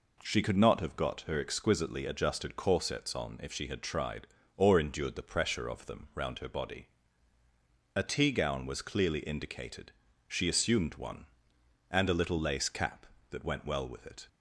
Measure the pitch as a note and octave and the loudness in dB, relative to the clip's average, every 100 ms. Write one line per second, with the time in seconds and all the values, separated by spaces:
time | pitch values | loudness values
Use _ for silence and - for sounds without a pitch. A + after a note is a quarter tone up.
0 | _ _ - A2 G#2 F#2+ A2 - D#2+ - | _ _ 0 2 4 6 6 6 0 0
1 | D#2 - - D2+ C2+ - A2 F2+ D2+ C2 | -2 -2 -4 -4 -2 0 2 2 2 -4
2 | C2+ C2+ D#2 - D#2 - - E2+ - A#1 | -6 0 0 0 -8 -4 2 2 0 -6
3 | - B1+ A1+ A#1 A#1+ - C2+ B1+ - E2 | -6 -6 -6 -8 -10 -8 -6 -6 -4 -4
4 | B1+ G#1+ - _ _ - G2 F2+ D2 C#2+ | -4 -6 -14 _ _ 4 6 8 4 -2
5 | C#2 - - - E2 - A#1+ A#1+ - A1 | -4 -4 -4 0 0 -2 -6 -8 -10 -12
6 | - D2 C2+ A#1+ - - A#1 A1 - _ | -10 -6 -6 -6 -8 -6 -6 -10 -14 _
7 | _ _ _ _ _ _ _ _ _ G2 | _ _ _ _ _ _ _ _ _ -4
8 | - - D3 A#2+ D2+ C2+ C2 C2+ - G2+ | -2 2 4 4 0 0 -4 -6 -4 2
9 | F2+ D2+ - D2+ C#2 - B1+ - - _ | 2 2 -2 -6 -6 -8 -10 -12 -16 _
10 | _ _ _ - F2 - - A#2 D2+ - | _ _ _ 0 2 2 4 4 2 -4
11 | B1 - - _ _ _ _ _ _ F#2 | -10 -10 -16 _ _ _ _ _ _ 2
12 | F#2+ F2 E2+ E2+ D#2 C#2 - - F2 - | 4 2 2 2 0 0 -4 -2 -4 -4
13 | - - _ C#2 D2+ C#2+ - C#2+ C2 A#1 | -20 -20 _ -8 -4 -4 -2 -4 -4 -10
14 | - - - _ | -14 -18 -20 _